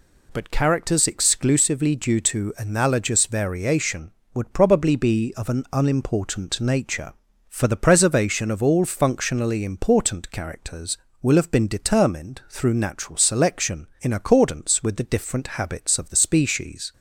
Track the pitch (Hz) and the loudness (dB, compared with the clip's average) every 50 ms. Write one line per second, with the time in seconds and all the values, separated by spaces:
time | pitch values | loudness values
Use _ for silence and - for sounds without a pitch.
0 | _ _ _ _ _ - - 113 - - - - 143 151 170 165 - - 170 151 | _ _ _ _ _ -10 -10 -10 -8 -2 0 2 2 2 0 0 0 -2 0 0
1 | - - - - - - - - - 127 143 143 - - 156 131 151 151 151 123 | 0 -2 -2 -2 0 0 0 0 2 2 2 2 2 0 0 0 0 0 0 0
2 | - 123 117 113 107 - - 113 101 101 - - 107 104 104 113 123 135 131 120 | 0 0 0 0 0 -2 -2 -2 -6 -6 -6 -8 -8 -6 -2 0 0 2 0 0
3 | - - 117 - - - 113 107 104 92 90 90 92 123 156 156 - - - 85 | 0 0 0 0 0 0 -2 -2 -2 -2 -4 -4 -2 0 0 0 -2 -4 -8 -8
4 | 78 82 _ _ _ _ - 123 113 - _ - 196 190 196 160 151 160 147 127 | -12 -16 _ _ _ _ -6 -6 -6 -4 _ 4 6 6 6 4 4 0 2 2
5 | - 120 110 110 110 123 - - 113 - 120 131 - - - 135 139 143 139 135 | 2 2 2 2 0 -4 -6 -8 -4 -2 -2 -4 -4 -2 -2 0 2 2 0 0
6 | 127 - 120 104 95 - - 104 95 87 - - 117 120 131 135 - - - - | -2 -2 -2 -2 -2 -4 -6 -8 -6 -6 -4 -2 0 0 0 0 -2 -4 -8 -8
7 | - - - _ _ _ _ _ _ _ - - - 110 110 - - 160 180 175 | -8 -12 -18 _ _ _ _ _ _ _ -2 -2 0 0 0 2 6 6 6 6
8 | 185 175 151 123 104 101 - - 113 110 110 101 120 139 160 175 180 - - - | 6 4 4 2 0 0 -2 -4 -2 -4 -2 0 2 2 2 2 0 -2 0 0
9 | 147 131 123 - - - 127 120 117 113 113 110 101 98 95 - - - 240 220 | 0 0 0 -2 -4 -4 -2 -2 0 0 -2 -2 -4 -6 -4 -2 2 4 4 4
10 | - - 107 87 - - - - 85 80 - _ _ - - 82 82 82 - _ | 2 0 -6 -6 -10 -10 -10 -10 -10 -10 -12 _ _ -14 -12 -12 -8 -8 -10 _
11 | _ _ _ _ - 127 143 170 165 - - 123 110 101 107 101 - - 208 220 | _ _ _ _ 2 4 4 4 2 2 0 0 0 0 -4 -6 -2 0 2 4
12 | 196 117 85 76 78 104 127 - - - - - - 123 117 117 110 92 - - | 4 2 0 -4 -10 -14 -16 -18 -20 -18 -8 -2 0 0 2 2 -2 -2 -4 -10
13 | - - - - - - 107 120 156 180 - - - - 95 76 - - - _ | -14 -12 -2 -2 0 0 2 2 0 0 0 -4 -6 -6 -6 -8 -12 -18 -18 _
14 | - 127 113 98 - - 233 262 240 - 80 - - - - - - 110 104 - | -4 -4 -4 -2 2 4 6 6 6 2 0 -10 -4 -2 -2 0 0 -2 -2 -2
15 | 120 _ - 110 - - - 127 131 - - - 101 - 90 - _ - - - | -4 _ -2 -4 -4 -4 -6 -6 -6 -6 -6 -6 -6 -6 -6 -6 _ -2 -2 -2
16 | - - - - - - - 160 143 123 - - - 80 80 - - - _ _ | -2 -4 0 0 0 4 2 2 2 2 -2 -6 -8 -10 -12 -12 -14 -14 _ _